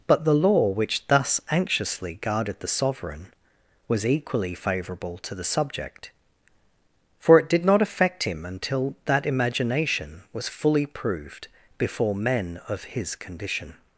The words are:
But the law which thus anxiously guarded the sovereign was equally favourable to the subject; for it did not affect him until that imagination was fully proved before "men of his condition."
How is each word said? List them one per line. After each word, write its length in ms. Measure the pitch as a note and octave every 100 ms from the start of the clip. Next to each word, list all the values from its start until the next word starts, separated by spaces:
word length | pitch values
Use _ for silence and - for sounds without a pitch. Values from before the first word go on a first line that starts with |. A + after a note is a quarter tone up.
| -
But 180 | C#3+
the 80 | D#3
law 360 | D3+ F#3 G3 G#2+
which 380 | G2 A2 - -
thus 320 | C#3+ B2+ - -
anxiously 640 | E3 F#3 - G#2 - F2+
guarded 440 | E2+ A2+ G#2+ G#2 -
the 80 | -
sovereign 680 | - C3+ C3+ E2 D2+ F#2 _ _ _ _ _ -
was 180 | A2+
equally 500 | A2 D3+ - A#2 F#2
favourable 640 | F2 G2+ F#2 F2 F#2 F2+ F2
to 160 | -
the 80 | F#2
subject; 680 | F2 - C#3+ - C2+ - - _ _ _ _ _ _ _ _ _ _ _
for 180 | - E3
it 120 | D3
did 160 | E3+
not 160 | F3+ G3+
affect 420 | G#3+ - F#3 -
him 240 | G#2+ D#2+
until 500 | F2 F#2 - C3+ C3+ - -
that 200 | C#3 D3
imagination 960 | C3 B2 - A#2+ C3 D#3 - D2+ E2 -
was 160 | A2 -
fully 380 | - D3+ D3+ C#3+
proved 640 | - A#2 E2+ D2 - - - _ _
before 360 | A2+ - A2
"men 460 | G2+ A2+ B2+ F2+ E2+ -
of 160 | G2+
his 320 | - B2 F2+ -
condition." 580 | - F2 G2+ - D#2 D#2+ _